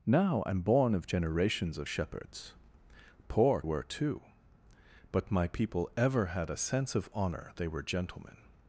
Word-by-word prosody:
Now 160 - +4
I'm 95 -2 -1
born 115 +3 +5
of 85 - -4
generations 85 0 0
of 75 -2 -6
shepherds - - -7 0.7
poor - - +5
were, 80 -1 -3
too; - - -3 0.9
but - - 0
my 90 -3 +2
people 90 -6 -2
ever 120 -4 +3
had 85 -2 -4
a - - -5
sense 130 -1 0
of 105 - -1
honor 95 -6 -3
they 85 - -3
were 80 - -6
gentlemen." 90 -1 -5
95 Hz, 150 wpm, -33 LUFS, 85-115 Hz, 0.9 s, born